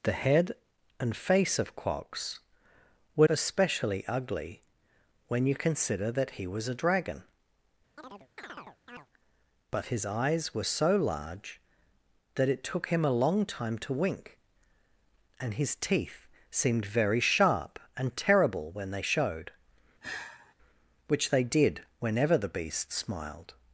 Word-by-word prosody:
The - - +2
head 150 +7 +3 0.4
and 120 -4 -2
face 185 - +3
of - - -3
Quox - - -5 0.8
were 155 0 +9
especially 145 - +1
ugly, 125 +2 -5 0.6
when 120 +2 0
you 140 +1 +3
consider 120 - 0
that 135 +2 -1
he 95 - -8
was 110 +6 -5
a 125 - -3
dragon; 175 +7 0 2.5
but - - -3
his 115 -5 -3
eyes 135 +10 -1
were 105 -2 -3
so 170 +6 +3
large 80 - -3 0.8
that 135 +1 +2
it 130 - -2
took 180 -1 -4
him 165 -3 +2
a 125 -4 +2
long 190 +11 +3
time 115 - -5
to 135 - -5
wink 180 +7 -3 1.0
and 120 -5 -4
his 140 +2 -1
teeth - - -2 0.2
seemed 115 -3 +1
very 110 +2 +2
sharp - - +4 0.2
and 130 -2 -3
terrible 190 - +3
when 95 +1 -8
they 100 -1 -5
showed, - - 0 1.6
which 145 - +1
they 130 -3 +4
did 145 +4 +3 0.2
whenever 125 +9 +3
the - - -4
beast 80 -3 -4
smiled. - - -6
125 Hz, 125 wpm, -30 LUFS, 110-155 Hz, 2.5 s, were